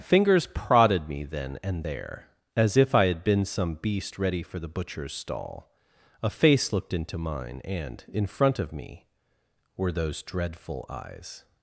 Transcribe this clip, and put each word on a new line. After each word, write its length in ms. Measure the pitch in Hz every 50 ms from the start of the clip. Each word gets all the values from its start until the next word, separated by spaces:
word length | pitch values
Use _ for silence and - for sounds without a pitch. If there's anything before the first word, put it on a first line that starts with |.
Fingers 460 | - - 180 190 202 196 190 175 -
prodded 600 | - - - - - 127 120 113 107 101 87 76
me 160 | 76 73 71 73
then 360 | 71 78 73 67 65 67 -
and 240 | - 98 92 82
there, 460 | 80 82 71 58 50 50 50 - - _ _ _ _ _ _
as 220 | 117 113 107 -
if 180 | 131 131 127 -
I 120 | 117 98
had 180 | 92 87 82 -
been 200 | 104 101 101 98
some 300 | - - - 92 85 80
beast 420 | 76 - 107 104 98 - - -
ready 260 | - 98 95 90 87
for 160 | 80 - - 90
the 100 | 80 80
butcher's 440 | 80 92 90 - - 82 71 69
stall. 580 | - - - - 67 53 50 50 50 - - _ _ _ _ _ _ _ _ _ _ _
A 80 | - 107
face 420 | - - - 156 143 131 - -
looked 200 | - 95 - _
into 260 | 92 85 78 - - 82
mine, 420 | 82 80 76 67 62 60 62 65 -
and, 400 | - 95 87 76 65 58 - - -
in 140 | - 104 101
front 320 | 95 - - 139 139 - -
of 140 | 90 76
me, 340 | 78 73 62 - - - _ _ _ _ _ _ _ _ _ _ _ _ _ _ _
were 160 | - 95 92
those 300 | 80 85 80 78 73 -
dreadful 640 | - - - 90 87 85 80 - - - 71 65 - -
eyes. 560 | 67 60 50 - 50 - 85 - - - _ _ _ _